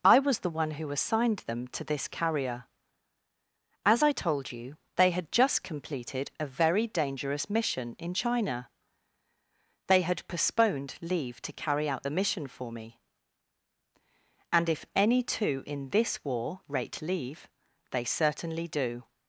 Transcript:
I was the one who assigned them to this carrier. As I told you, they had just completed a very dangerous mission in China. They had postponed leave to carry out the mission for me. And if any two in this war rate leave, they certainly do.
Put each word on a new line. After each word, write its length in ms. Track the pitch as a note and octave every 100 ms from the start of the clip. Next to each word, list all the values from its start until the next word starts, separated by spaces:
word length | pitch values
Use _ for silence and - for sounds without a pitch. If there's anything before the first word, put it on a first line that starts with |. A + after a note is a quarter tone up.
I 140 | G3 B3
was 220 | C#4 B3
the 100 | F3
one 220 | D#3+ D#3
who 180 | D3 D3+
assigned 500 | C#3+ - A3 A#3+ G#3
them 220 | - A#2 B2
to 140 | -
this 240 | C#3+ D3 -
carrier. 580 | - E3 D#3 C3 B2 - _ _ _ _ _ _ _ _ _ _ _
As 180 | G3 A#3
I 120 | D4+
told 360 | C#4+ F3 D3 C3
you, 280 | A#2+ A#2+ D3 _
they 160 | - F#3
had 200 | F3 E3
just 300 | - C4+ -
completed 680 | - D3+ - C3 A#2+ C3 C#3 -
a 60 |
very 420 | D3 C3 E3 F#3+ A3+
dangerous 640 | F3 C#3+ C3+ C#3 D3 -
mission 480 | G#3 A3+ - A#2+ -
in 160 | E3+
China. 560 | F3+ A#3+ A#3+ F#3+ B2 B2+ _ _ _ _ _ _ _ _ _ _ _ -
They 140 | F#3
had 260 | F3 F3+ -
postponed 720 | E3+ - - A3+ C#3+ C#3 -
leave 400 | E3+ F3+ B2+ A#2+
to 100 | -
carry 380 | - - D3 D3+
out 140 | C3+
the 100 | C#3+
mission 360 | D#3 G3+ - C#3
for 260 | - A#2+
me. 260 | A2+ A2+ - _ _ _ _ _ _ _ _ _ _ _ _ _ _ _
And 180 | E3+ E3+
if 160 | D#3 - F#3
any 260 | G#3+ B3+
two 400 | B3 - F#3 C3+
in 260 | - C#3+ C3+
this 340 | G3+ A#3 -
war 360 | C#3+ B2 B2 F#3 -
rate 340 | C#3 G#2+ -
leave, 480 | D3+ F#3 B2+ D#3 - _ _ _ _
they 120 | C3
certainly 640 | A#2+ - D#3 - E3 D#3+ E3+
do. 380 | D3+ B2 A#2+ - _